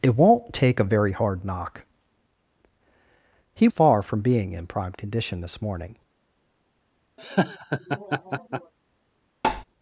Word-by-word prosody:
It 130 -3 +5
won't 235 - +6
take 125 -3 +3
a - - +5
very 105 0 +2
hard 100 -2 -2
knock. 95 -3 -8 1.7
He 230 - +6
far 160 - +6
from 105 +1 -4
being 115 -6 +1
in 85 0 -10
prime 95 0 -6
condition 100 -3 -5
this 85 +5 -5
morning." 95 -5 -8
105 Hz, 100 wpm, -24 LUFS, 95-125 Hz, 1.7 s, won't